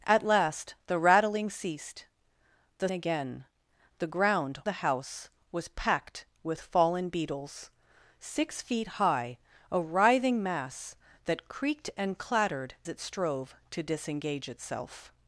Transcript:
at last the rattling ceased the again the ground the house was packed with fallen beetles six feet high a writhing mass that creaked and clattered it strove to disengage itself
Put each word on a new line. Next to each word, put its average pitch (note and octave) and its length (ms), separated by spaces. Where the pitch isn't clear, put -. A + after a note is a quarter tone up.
at G#3+ 180
last G3 520
the F3 120
rattling G#3 500
ceased - 560
the F#3 100
again D#3 560
the F3 80
ground E3 580
the G3 180
house C3+ 480
was E3+ 160
packed - 580
with D#3+ 180
fallen F3+ 480
beetles D3+ 640
six - 420
feet A3+ 260
high C3 500
a F#3 100
writhing A3+ 640
mass D3+ 540
that E3 220
creaked - 480
and G3 220
clattered E3 560
it E3 120
strove C#3+ 540
to F3 120
disengage D3+ 680
itself - 640